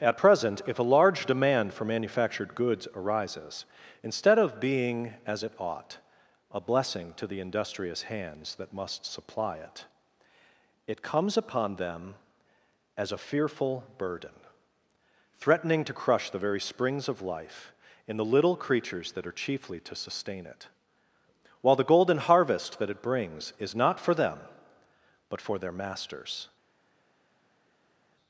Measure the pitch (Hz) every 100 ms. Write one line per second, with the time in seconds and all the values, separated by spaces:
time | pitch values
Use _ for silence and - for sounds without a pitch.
0 | 120 - 196 185 113 101 - 120 120 139
1 | 185 170 - 131 139 131 101 - 110 113
2 | 107 - 113 - 98 - 120 104 - 98
3 | 95 107 95 - 78 - - - - -
4 | 113 - 196 220 180 107 127 131 123 120
5 | 120 107 - 104 110 - 87 76 - -
6 | _ _ _ _ _ 101 90 123 131 98
7 | 85 82 104 98 92 104 101 - 92 85
8 | - 110 87 76 78 - 98 98 92 -
9 | - - - - 110 78 80 - - _
10 | _ _ _ _ _ _ _ _ - 107
11 | - 151 196 214 214 127 104 92 87 85
12 | 92 98 _ _ _ _ _ _ _ -
13 | 98 101 - 143 151 - 135 131 113 -
14 | 92 85 - - - _ _ _ _ _
15 | _ _ _ _ 147 165 165 160 147 123
16 | - 113 - 98 101 101 - - 127 139
17 | 135 113 95 82 80 - - _ - -
18 | - 110 110 135 175 175 - 123 - 90
19 | 82 - 87 - - 135 - 85 - 85
20 | - - - 95 80 - - _ _ _
21 | _ _ _ _ _ _ 127 135 127 170
22 | 180 156 - 175 151 90 - - 101 101
23 | 117 127 92 78 - - 98 107 139 180
24 | - 160 113 76 - - _ _ _ _
25 | _ _ _ 98 - 98 90 87 98 95
26 | - 67 60 - - _ _ _ _ _
27 | _ _ _ _ _ _ _ _ _ _
28 | _ _